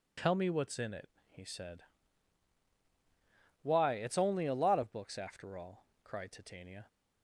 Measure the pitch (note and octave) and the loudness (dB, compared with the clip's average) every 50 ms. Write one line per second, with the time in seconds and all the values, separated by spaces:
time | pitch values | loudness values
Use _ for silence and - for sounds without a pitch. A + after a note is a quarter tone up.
0 | _ _ _ - - E3+ F#3 F#3+ F#3+ F3+ E3+ D#3 C#3 - - - A#2+ A2 G#2 - | _ _ _ 2 2 4 4 4 2 2 2 0 -2 -2 -4 -6 -6 -6 -6 -10
1 | - _ _ _ _ _ - - F#2+ - - - F#2 F2 E2+ D#2+ - _ _ _ | -12 _ _ _ _ _ -18 -16 -14 -12 -10 -10 -10 -10 -12 -14 -18 _ _ _
2 | _ _ _ _ _ _ _ _ _ _ _ _ _ _ _ _ _ _ _ _ | _ _ _ _ _ _ _ _ _ _ _ _ _ _ _ _ _ _ _ _
3 | _ _ _ _ _ _ _ _ _ _ _ _ _ C#3 D#3+ E3 D#3+ C#3+ A#2+ G#2 | _ _ _ _ _ _ _ _ _ _ _ _ _ 4 6 6 6 4 2 0
4 | A2 A#2+ - F3+ F#3 G3+ G3 F#3 E3+ C#3+ C3 C3 D#3 F#3+ - B2 A#2+ G#2+ - A2 | -2 0 2 4 4 4 4 2 2 0 2 4 6 6 6 4 2 -2 -6 -12
5 | G2 - - - F#2+ F2+ - - - G2 G2 F2+ F2 F2+ G#2 - _ _ _ _ | -10 -8 -8 -8 -8 -10 -12 -14 -14 -12 -10 -10 -10 -12 -14 -20 _ _ _ _
6 | _ - - G2+ F#2+ F#2 - - G2 - - F2+ F2+ F2+ F#2 G2+ G#2+ _ _ _ | _ -8 -8 -8 -8 -10 -14 -18 -18 -16 -14 -14 -14 -14 -14 -16 -16 _ _ _
7 | _ _ _ _ | _ _ _ _